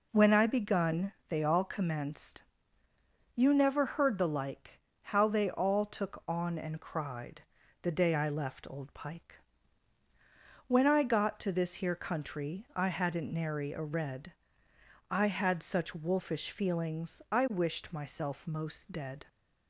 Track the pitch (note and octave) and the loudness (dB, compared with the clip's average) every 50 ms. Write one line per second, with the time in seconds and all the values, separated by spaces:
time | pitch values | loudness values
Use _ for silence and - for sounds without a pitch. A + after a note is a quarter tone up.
0 | _ _ - G#3+ G#3 G#3 G#3+ G#3 A3 A3+ B3+ B3 G#3 - G3+ F3+ E3+ E3 D#3+ E3+ | _ _ 6 6 8 8 8 6 6 4 2 -2 2 2 2 4 4 2 2 0
1 | F#3+ G3 - _ _ _ E3 D#3 D3+ D3+ D#3+ F3+ F#3+ F#3 - - F#3 E3+ D#3+ D3+ | -2 -4 -6 _ _ _ -2 0 2 4 4 2 2 0 -2 -2 -2 0 0 -2
2 | C#3+ C#3 - - - - - - - _ _ _ _ _ _ _ _ _ _ _ | -4 -4 -6 -8 -14 -16 -16 -18 -20 _ _ _ _ _ _ _ _ _ _ _
3 | _ _ _ _ _ _ _ A#3+ B3 C#4 C#4+ C#4 C#4 C#4 C4 D4 C#4 - - - | _ _ _ _ _ _ _ 2 4 4 6 6 4 4 4 2 0 0 2 2
4 | C#4+ C4+ G#3+ F3 F#3 D#3+ D3+ C#3+ C3+ C#3 - - _ - - _ _ _ _ _ | 2 2 4 2 0 0 0 -2 -2 -4 -6 -10 _ -20 -20 _ _ _ _ _
5 | _ - - G3+ G#3+ A3 G#3 G#3+ G#3 F#3+ - - F#3 G3 G3 G#3 G#3 G#3 - - | _ 0 2 2 4 4 2 0 0 0 0 0 0 2 2 2 0 -2 -4 -6
6 | G3+ G3+ - - _ - E3 E3+ E3+ F3 E3+ E3 - D#3 D#3 D#3+ - - - E3 | -6 -6 -6 -12 _ -4 -4 -2 -2 -2 -4 -4 -4 -6 -6 -8 -10 -6 -6 -4
7 | D3 C#3+ B2+ A#2+ B2 - - - - _ _ _ _ _ _ _ - F3+ D#3 C#3+ | -4 -4 -8 -8 -10 -10 -14 -18 -20 _ _ _ _ _ _ _ -4 -2 2 4
8 | F3 E3+ D#3+ D3 D3+ D3+ D3 D#3 D3 C3 - - - - C3+ C#3+ C3+ C#3 _ - | 4 4 4 2 2 0 0 -2 -2 -4 -6 -8 -12 -10 -10 -10 -10 -12 _ -12
9 | - D3 E3 E3+ _ - - - _ _ _ _ _ _ _ _ _ _ _ _ | -10 -10 -10 -12 _ -20 -20 -20 _ _ _ _ _ _ _ _ _ _ _ _
10 | _ _ _ _ _ _ _ - - - - - _ _ B3 B3 C4 C#4+ D4 D4+ | _ _ _ _ _ _ _ -20 -20 -20 -20 -20 _ _ 4 6 6 6 6 4
11 | C#4+ A#3+ A#3+ G#3 G#3 G#3+ - - - G#3 F3 F3+ F3+ F3+ - - G3 F3+ F3 - | 4 4 2 2 2 0 -2 -2 -4 -2 0 0 0 0 -2 -4 -2 -2 -2 -4
12 | - - F3 D#3 D3 - - D3+ C#3+ C#3+ E3 F#3+ - _ - F#3 F#3 F#3+ D#3 E3+ | -4 -4 -4 -4 -4 -6 -6 -6 -6 -6 -6 -8 -12 _ -4 -2 -2 -2 0 0
13 | F3+ F3 E3 E3+ D3+ - - E3 E3 D#3 D3+ D3 C#3+ C#3+ - - D#3+ D3 D3 E3 | -2 -2 -2 -4 -4 -2 -2 -2 -2 -2 -2 -4 -4 -4 -4 -6 -6 -4 -2 -4
14 | D#3 C#3 C3 C3+ D3 F3 _ _ _ _ _ _ _ _ _ _ - - - - | -4 -4 -6 -8 -12 -16 _ _ _ _ _ _ _ _ _ _ -20 -20 -20 -20
15 | _ _ F3+ F#3+ G#3 G#3 F3+ F#3 F#3+ F#3 F3+ E3 - - - F3+ D#3+ - - E3 | _ _ 0 2 2 2 0 0 0 0 0 0 -4 -2 -2 -2 -2 -2 -8 -6
16 | D3+ E3+ F#3 F#3 - - D#3+ D3+ - - - - G3+ F3+ F3 E3 E3 D#3+ D#3 D#3+ | -2 0 0 0 0 -4 -6 -4 -4 -8 -4 -2 -2 0 0 0 -2 -4 -4 -4
17 | E3 E3 - - - _ G#3 A#3 C4 C4 G#3+ F3 E3+ D#3+ - - - - - D3+ | -6 -8 -10 -16 -8 _ 2 2 2 2 2 0 0 0 0 -4 -8 -8 -8 -8
18 | D3 - - - D#3 C#3+ C#3+ - - E3+ D#3 D#3 D#3 D3+ - - - - F3 E3 | -8 -8 -6 -6 -4 -4 -4 -6 -8 -6 -4 -4 -4 -6 -6 -10 -14 -10 -10 -8
19 | C#3 C3 C3+ C#3+ - - _ _ _ _ _ _ _ | -8 -8 -10 -12 -16 -20 _ _ _ _ _ _ _